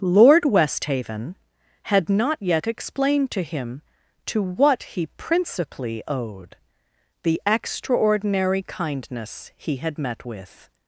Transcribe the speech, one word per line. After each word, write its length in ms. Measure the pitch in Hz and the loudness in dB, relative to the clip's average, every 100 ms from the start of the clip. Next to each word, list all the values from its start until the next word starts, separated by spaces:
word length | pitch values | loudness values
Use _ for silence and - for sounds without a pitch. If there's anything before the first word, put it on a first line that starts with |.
Lord 420 | 185 185 247 320 | 4 8 10 8
Westhaven 880 | 302 202 151 - - 135 120 107 127 190 _ _ _ _ | 6 4 2 -2 -4 -4 -4 -6 -8 -12 _ _ _ _
had 260 | - 196 165 | 0 0 2
not 300 | 196 247 311 | 0 0 -2
yet 260 | 185 160 233 | 0 0 -2
explained 640 | 226 - - 269 285 269 | -6 -8 -2 0 0 0
to 100 | 202 | -4
him 400 | 160 147 120 131 _ _ _ _ - | -4 -6 -6 -8 _ _ _ _ -6
to 140 | 220 | -2
what 420 | 185 180 285 262 | -2 2 2 2
he 240 | - - 160 - | -4 -6 -6 -8
principally 840 | - 349 349 - 160 - 123 113 - | -2 -2 0 -6 -6 -6 -6 -6 -4
owed 480 | 135 113 98 90 - _ _ _ _ _ _ | -4 -4 -10 -16 -20 _ _ _ _ _ _
the 180 | 165 160 202 | -2 0 0
extraordinary 1160 | 220 - - - 254 214 208 202 196 185 190 | -2 -2 -10 -2 2 2 2 0 0 0 -2
kindness 880 | 190 - 160 139 - 120 107 - - _ | -6 -6 -4 -4 -6 -8 -8 -14 -20 _
he 180 | - 135 | -6 -4
had 220 | 160 151 | -4 -4
met 280 | 135 117 | -6 -6
with. 460 | 123 104 92 - - _ | -8 -10 -12 -20 -20 _